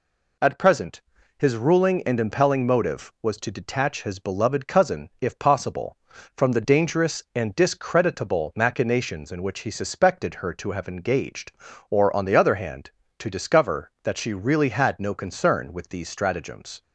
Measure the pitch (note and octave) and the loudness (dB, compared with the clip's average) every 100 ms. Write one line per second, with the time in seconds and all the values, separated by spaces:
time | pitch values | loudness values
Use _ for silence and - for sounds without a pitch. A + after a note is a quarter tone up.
0 | _ _ _ _ C#3 - F#3+ D#3+ E2+ - | _ _ _ _ 0 4 4 4 -2 -12
1 | _ _ _ _ C#3+ A2+ C3 F3+ F#3 F#3 | _ _ _ _ 0 2 4 4 4 0
2 | - A#2+ G#2+ A2+ C#3+ C#3 B2 B2 F#2 C#2 | 0 0 0 2 2 4 2 2 2 -4
3 | - _ A2 G2+ - G2+ - C#3 C#3+ - | -10 _ -4 -4 -8 -10 -6 -2 -2 -4
4 | G#2 F#2+ - F#2+ A#2 C#3 C3 F#3+ D3+ D#2+ | -10 -6 -6 0 0 0 2 2 2 -2
5 | D2 _ B2 - C#3+ C#3 - E2+ - _ | -10 _ -6 0 2 2 0 -6 -8 _
6 | _ - - - C3 A#2+ A2 C#3+ E3 E3 | _ -20 -20 0 2 2 4 4 4 0
7 | E3 - _ B2+ A2 G2 F3 - - E3 | -2 -4 _ -4 -4 2 0 0 0 2
8 | F3 - G#2 F2+ D2+ - A#2 B2 A#2 B2 | 2 -2 -4 -2 -2 0 0 2 0 0
9 | B2 D#2+ D2 F2 F#2+ - A2 - G2 - | -2 -10 -10 -6 -6 -6 -10 -8 -8 2
10 | F#3 F3+ F2 - F#2 F2 G#2 F#2+ F#2 F2+ | 2 2 -8 -6 -8 -6 -6 -6 -8 -8
11 | F2+ C3 D2+ - - _ - - _ G2+ | -2 -2 -2 -12 -16 _ -20 -20 _ 2
12 | G2+ G2+ F#2+ A#2+ F3+ F#2+ F2 C2+ - _ | 4 2 2 4 4 0 -4 -10 -16 _
13 | _ _ - F#2 - D#3+ C3+ D2 - _ | _ _ -8 -8 4 4 4 -4 -6 _
14 | - G2 A#2 G2+ A2 D#3 C#3+ C3 C3 F#2+ | -6 -4 -6 -4 0 0 0 2 0 0
15 | G2+ G#2 G2 - F3 G2 C2 F2 - F2+ | -6 -6 -10 -2 0 0 -4 -12 -10 -12
16 | E2 - G2 F2 - G#1+ - - _ | -10 -4 -2 -2 -8 -16 -16 -20 _